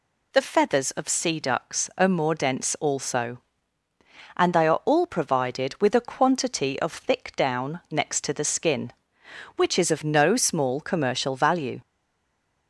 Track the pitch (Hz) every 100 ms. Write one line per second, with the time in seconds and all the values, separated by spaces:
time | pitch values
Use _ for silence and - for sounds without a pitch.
0 | _ _ _ 262 262 330 294 139 131 -
1 | 156 - 175 160 135 120 _ - - -
2 | 190 180 156 - 139 131 - - 156 139
3 | - 127 117 123 _ _ _ _ _ _
4 | _ - - - 180 170 160 170 - 311
5 | 349 - 135 131 127 123 131 - 208 240
6 | - - 262 262 247 - 139 139 160 -
7 | - - - - 143 123 135 170 _ 151
8 | - - - 143 147 - 165 127 120 _
9 | _ _ - - - - 359 - 170 156
10 | 151 151 151 247 - 170 135 135 - 185
11 | 131 127 139 131 151 175 131 120 _ _
12 | _ _ _ _ _ _